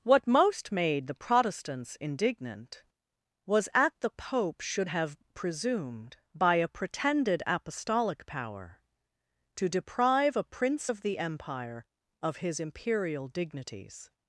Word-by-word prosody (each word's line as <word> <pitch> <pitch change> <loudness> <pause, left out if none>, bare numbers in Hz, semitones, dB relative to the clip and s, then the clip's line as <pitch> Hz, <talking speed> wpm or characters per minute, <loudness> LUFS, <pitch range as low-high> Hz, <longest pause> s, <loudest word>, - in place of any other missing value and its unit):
What 265 +3 +7
most 310 - +5
made 160 -8 +1
the 145 -1 -9
Protestants 175 - +1
indignant, 140 - -4 0.6
was 210 +1 +3
at 280 +5 +6
the 235 - -1
Pope 220 - -3
should 195 -2 -2
have 160 -3 -2 0.2
presumed, 155 - -4 0.2
by 175 +1 +5
a 170 -1 +2
pretended 265 - 0
apostolic 185 +4 -1
power, 100 - -9 0.7
to 185 - 0
deprive 255 +9 +3
a 205 - +1
prince 260 +1 -1
of 240 -4 -2
the 200 -1 -2
empire 130 -7 -6 0.4
of 160 -2 -2
his 170 -4 -3
imperial 160 - -3
dignities. 135 - -9
175 Hz, 120 wpm, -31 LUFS, 145-235 Hz, 0.7 s, What